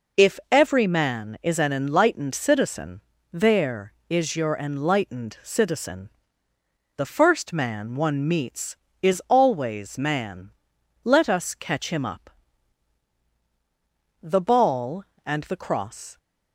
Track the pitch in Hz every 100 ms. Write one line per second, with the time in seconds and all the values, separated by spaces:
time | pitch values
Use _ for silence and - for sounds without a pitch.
0 | _ - 196 - _ 262 302 269 202 170
1 | 143 120 107 110 170 165 151 139 139 156
2 | 220 - 139 - - 285 208 - 78 90
3 | _ _ _ 170 220 214 139 113 101 _
4 | _ 170 156 160 156 151 143 139 151 202
5 | - 127 113 - - - 214 151 - 90
6 | 101 _ _ _ _ _ _ _ _ -
7 | 135 - 330 320 - 165 123 107 107 127
8 | 156 143 143 170 123 - - - _ _
9 | 185 185 - 254 269 180 123 104 98 -
10 | 143 143 110 92 98 _ _ _ _ _
11 | 226 285 311 180 - - - 151 - 160
12 | 123 85 _ _ _ _ _ _ _ _
13 | _ _ _ _ _ _ _ _ _ _
14 | _ _ 170 190 180 247 202 127 120 180
15 | - _ - 151 143 185 - 117 101 -
16 | - - _ _ _